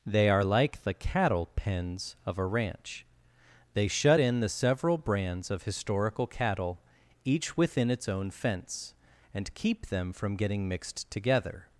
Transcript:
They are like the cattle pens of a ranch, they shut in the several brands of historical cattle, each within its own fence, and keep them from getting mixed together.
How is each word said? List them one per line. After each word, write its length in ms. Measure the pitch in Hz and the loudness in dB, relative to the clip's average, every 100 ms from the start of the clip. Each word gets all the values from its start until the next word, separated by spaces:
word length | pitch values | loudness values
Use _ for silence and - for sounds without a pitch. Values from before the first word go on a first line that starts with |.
They 240 | - 107 104 | 2 4 6
are 140 | 98 | 6
like 400 | 98 107 143 - | 6 4 2 0
the 120 | 104 | -4
cattle 540 | 95 - 185 175 90 82 | -2 -2 2 2 2 0
pens 600 | - - 92 90 92 - - | -2 -2 -2 -2 -6 -10 -8
of 140 | - 90 | -6 -2
a 60 | |
ranch, 600 | 92 113 104 - - - - _ _ _ - - _ | -2 0 -2 -6 -14 -16 -18 _ _ _ -20 -20 _
they 120 | 104 104 | 0 0
shut 320 | - 143 160 | 4 6 6
in 220 | 123 120 | 4 2
the 100 | 107 | 0
several 480 | - 127 127 170 | 0 0 2 0
brands 540 | 165 113 101 92 90 - | 0 0 0 0 -4 -4
of 140 | 98 | -6
historical 640 | - - - 101 107 - 123 | -4 -6 -2 0 0 -2 -6
cattle, 520 | - 117 98 90 87 _ _ _ _ | -2 -2 0 -4 -6 _ _ _ _
each 320 | 131 151 - - | -2 0 0 0
within 320 | 165 - 120 | 0 2 0
its 180 | 123 - | 0 -2
own 240 | 95 98 | -4 -6
fence, 640 | - 123 92 - - - _ _ _ _ | -4 -4 -4 -8 -12 -12 _ _ _ _
and 200 | 101 98 | -8 -8
keep 340 | - 214 226 - | -4 -2 -2 -4
them 240 | 95 90 | -4 -4
from 240 | - 104 101 | -4 -4 -2
getting 320 | 104 104 95 | -2 0 -2
mixed 420 | 92 - - - | -4 -6 -12 -8
together. 580 | 110 113 131 87 90 - | -4 0 0 0 -12 -18